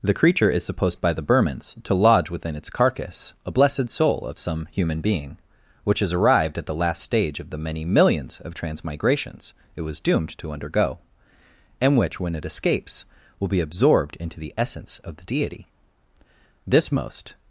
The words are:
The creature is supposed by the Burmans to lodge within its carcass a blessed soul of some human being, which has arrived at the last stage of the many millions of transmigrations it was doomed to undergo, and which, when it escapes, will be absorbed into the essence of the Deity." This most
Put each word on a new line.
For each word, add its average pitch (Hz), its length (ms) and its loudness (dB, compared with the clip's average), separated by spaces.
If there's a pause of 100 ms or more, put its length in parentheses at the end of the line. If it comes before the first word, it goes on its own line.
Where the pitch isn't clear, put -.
The - 120 2
creature 160 340 4
is 78 160 2
supposed - 340 0
by 85 140 0
the 80 80 -4
Burmans 87 640 0
to - 100 -2
lodge 95 380 4
within 82 240 -4
its - 160 -10
carcass - 640 -2 (100)
a 92 60 -6
blessed 131 400 2
soul 147 340 2
of 64 140 -6
some 80 320 -2
human 82 280 0
being, 76 380 -2 (460)
which 104 160 2
has 92 120 0
arrived 90 460 2
at 80 80 -8
the 78 80 -6
last 85 300 0
stage 90 360 -2
of 80 120 -12
the 78 60 -6
many 80 280 -4
millions 95 540 2
of 85 160 -12
transmigrations 78 960 -4 (220)
it 85 60 -8
was 78 180 -6
doomed 120 400 0
to 80 120 -8
undergo, 78 460 -2 (800)
and 135 200 4
which, 87 200 -2
when 85 160 -2
it 76 100 -6
escapes, - 600 -2 (340)
will - 80 -2
be 92 120 2
absorbed 85 560 2
into 85 240 -8
the 78 180 -8
essence - 460 -4
of 82 140 -10
the - 80 -20
Deity." 117 420 -4 (960)
This 131 260 4
most - 440 -4 (140)